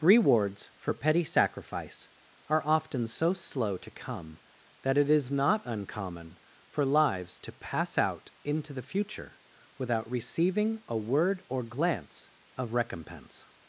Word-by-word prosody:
Rewards 120 - +6
for - - -1
petty 155 +4 +3
sacrifice - - -1 0.4
are 155 +1 +3
often 155 -5 +2
so 165 +10 +1
slow 130 - -1
to - - -12
come 80 -1 -8 0.4
that 135 +1 +2
it 145 0 +5
is 150 -4 +4
not 140 +10 +3
uncommon 95 -7 -6 0.3
for 145 - 0
lives 135 -11 +2
to - - -8
pass - - -2
out - - 0
into 150 0 -2
the 130 - -5
future 195 - -5 0.4
without 120 -3 -1
receiving 185 - +1
a 115 - -2
word 150 - +2
or 130 -1 -1
glance 120 - -1 0.3
of 120 -3 -4
recompense. 115 -10 -4
135 Hz, 135 wpm, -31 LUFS, 110-155 Hz, 0.4 s, Rewards